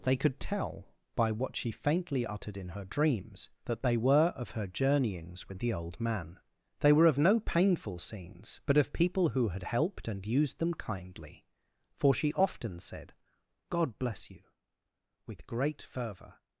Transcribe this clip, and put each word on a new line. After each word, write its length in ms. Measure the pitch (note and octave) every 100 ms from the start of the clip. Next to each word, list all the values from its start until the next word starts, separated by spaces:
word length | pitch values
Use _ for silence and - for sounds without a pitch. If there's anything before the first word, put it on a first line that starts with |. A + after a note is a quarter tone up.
They 120 | -
could 240 | C3+ D3 C3
tell, 560 | - G3+ F#2+ F2 - _ _
by 160 | - A2+
what 240 | A2 B2+
she 160 | - B2
faintly 540 | - D3 E3+ F3 C#3
uttered 320 | A#2 G#2 - G2
in 120 | F2+
her 160 | G2+
dreams, 640 | G2 - D#3 A2 F2+ F#2+ - _
that 180 | - A#2
they 140 | B2+ A#2
were 360 | B2 C#3+ E3
of 160 | - B2
her 160 | A#2 G2
journeyings 800 | - C3+ D3 A#2+ F2+ E2+ E2+ -
with 120 | F#2
the 140 | A#2+
old 260 | F#2 E2+ -
man; 400 | A2+ G#2+ D#2+ E2+ _ _ _ _
they 120 | D3
were 140 | D3+
of 140 | E3 C3+
no 200 | D#3+ A3+
painful 600 | - E3 G3 F3 - F2
scenes, 600 | - G#2 F2 - - -
but 120 | - C#3+
of 160 | C3+
people 360 | - F3 F#3+ E3+
who 200 | A#2+ A2+
had 120 | F#2
helped 460 | F2+ A#2+ F3 - -
and 180 | G2
used 320 | G2 B2+ D3+ -
them 160 | E3+
kindly, 720 | E3 - F#2+ F2+ F#2 D#2 - _ _ _ _ _
for 220 | - C#3
she 180 | C3 D3+
often 460 | D3 F#3 - A2 F2
said 340 | - F2 D2 _ _ _ _ _ _
'God 300 | E3+ D#3 -
bless 320 | B2 G#2+ -
you!' 140 | F#2+ _ _ _ _ _ _ _ _ -
with 180 | G#2
great 380 | - A#2+ C#3+ D3+
fervour. 560 | - C3 A#2+ G2 - - _ _